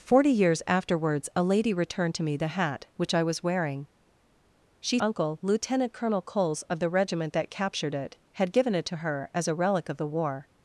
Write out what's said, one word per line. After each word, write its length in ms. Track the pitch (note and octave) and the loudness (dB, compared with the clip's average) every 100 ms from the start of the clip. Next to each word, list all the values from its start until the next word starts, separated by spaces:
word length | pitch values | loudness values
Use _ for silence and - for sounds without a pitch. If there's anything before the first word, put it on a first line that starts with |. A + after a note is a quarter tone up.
Forty 300 | - B3 C#4+ | 6 6 6
years 300 | A#3 F3+ D#3+ - | 6 4 4 2
afterwards 600 | F#3 - E3+ D#3+ D3 - - | 0 0 0 0 -2 -2 -2
a 60 | |
lady 300 | F3+ G3 A3+ | 2 2 2
returned 420 | F3 E3+ - E3+ | 0 -2 0 -2
to 80 | E3 | 0
me 120 | D#3 | -2
the 140 | C#3+ D#3 | -2 -2
hat 380 | F3 E3 C3+ - - | -2 -2 -4 -12 -6
which 160 | F3 | 0
I 100 | E3+ | 2
was 180 | E3 D#3+ | 2 0
wearing. 460 | F3 F3+ D#3 C#3 C#3+ _ _ _ _ _ _ _ _ _ | -2 0 -2 -4 -10 _ _ _ _ _ _ _ _ _
She 180 | - B3 | -2 0
uncle, 380 | G#3+ A3 D#3 D#3 | 0 0 -2 -2
Lieutenant 520 | F#3+ A3 - C4 B3 | 0 0 2 0 0
Colonel 260 | - A3+ G3+ | -2 -2 -2
Coles 420 | - G#3+ F3 D3+ | -2 0 0 -2
of 160 | - E3+ | -4 -2
the 100 | F3 | 0
regiment 420 | F3+ G3 E3+ D#3+ | 2 0 -2 -2
that 180 | E3 - | -2 -4
captured 440 | - G3 - D3+ | -4 -4 -2 -4
it, 240 | C#3 C3+ - _ | -4 -8 -14 _
had 200 | - F#3 | -2 2
given 240 | B3 C4 F3+ | 2 2 0
it 80 | - | -2
to 120 | D#3+ | -6
her 320 | E3 C#3+ - | -4 -4 -4
as 140 | F3+ E3+ | -2 -2
a 60 | |
relic 340 | D#3+ F3+ F#3+ - | 0 2 0 -2
of 80 | C#3+ | -6
the 100 | D3+ | -4
war. 440 | D#3 D#3 C3+ - _ | -2 -2 -4 -12 _